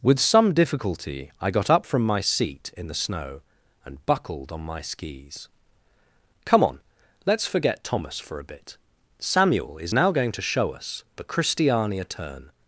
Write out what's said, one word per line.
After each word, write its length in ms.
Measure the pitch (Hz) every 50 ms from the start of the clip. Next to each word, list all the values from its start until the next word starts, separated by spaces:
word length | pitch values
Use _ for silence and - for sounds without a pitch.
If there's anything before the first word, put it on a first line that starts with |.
| -
With 160 | 120 139 135
some 360 | - - - 220 226 208 160
difficulty 720 | 160 170 - - 135 - 101 85 - - 78 71 67 67 - _ _
I 120 | - 98
got 180 | 92 107 98 -
up 160 | 156 175 -
from 160 | - - 127
my 200 | 113 110 104 101
seat 500 | - - - - 123 78 69 - - - -
in 120 | - 87
the 80 | 80 78
snow 460 | - - - 98 82 71 67 69 69 _ _ _ _ _ _ _ _ _
and 180 | 67 69 69 _
buckled 440 | - 147 143 - - 85 71 67 -
on 100 | 82 80
my 200 | 80 80 80 80
skis. 680 | 76 - - - - 78 69 65 69 71 - - - _ _ _ _ _ _ _ _ _ _ _ _ _ _ _ _ _ _ _ _
"Come 200 | - - 226 131
on, 160 | 76 65 - _ _ _ _ _ _ _ _ _
let's 180 | 185 214 214 -
forget 380 | - - 185 143 131 - - -
Thomas 360 | - 135 104 80 - - -
for 200 | - - 80 73
a 40 | 71
bit. 340 | 73 73 71 _ - - _ _ _ _ _ _ _ _ _
Samuel 580 | - - - 185 190 190 131 87 65 65 71
is 160 | 78 82 87
now 220 | 101 123 170 196 170
going 180 | 143 123 117
to 100 | 104 -
show 300 | - - - 135 110 80
us 320 | 64 - - - - - _ _ _
the 80 | - -
Christiania 800 | - - 170 156 - - - 160 139 123 113 110 104 98 95 90
Turn." 480 | _ - - 85 73 69 67 65 - _ _ _